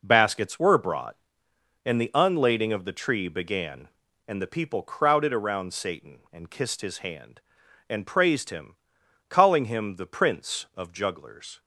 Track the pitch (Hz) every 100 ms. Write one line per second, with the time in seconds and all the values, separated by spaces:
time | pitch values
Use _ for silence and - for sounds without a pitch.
0 | 98 113 107 - 101 - 180 165 92 73
1 | 60 - _ _ _ _ _ _ 127 117
2 | 117 143 185 170 127 113 110 104 92 87
3 | - 113 90 80 87 98 82 65 73 _
4 | _ _ - 101 92 165 160 110 - -
5 | 147 151 147 120 104 101 92 - 95 85
6 | 73 69 _ 82 85 - 127 - 98 -
7 | 92 78 57 60 _ _ _ _ _ 107
8 | 95 185 180 147 - 85 69 _ _ _
9 | _ _ _ - 196 165 117 113 104 90
10 | 92 - 175 95 - - - - 87 85
11 | 98 78 67 67 - -